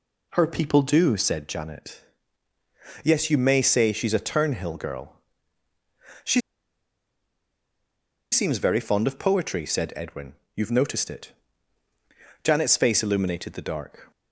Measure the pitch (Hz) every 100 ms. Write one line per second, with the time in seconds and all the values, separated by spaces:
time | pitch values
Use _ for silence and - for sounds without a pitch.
0 | _ _ _ - 165 - 151 147 135 151
1 | 175 101 - 82 73 87 80 73 - -
2 | _ _ _ _ _ _ _ _ - -
3 | 147 151 - 147 127 135 131 127 113 101
4 | 113 104 - 151 156 107 87 80 73 65
5 | 67 _ _ _ _ _ _ _ _ _
6 | - - - 247 - _ _ _ _ _
7 | _ _ _ _ _ _ _ _ _ _
8 | _ _ _ - 190 113 92 107 - 104
9 | 117 - 190 196 - 90 78 - 82 -
10 | 82 73 69 - _ - 104 120 139 -
11 | - 76 - _ _ _ _ _ _ _
12 | _ _ - - - 151 143 - 127 107
13 | 107 101 92 85 - - 73 78 69 -
14 | - _ _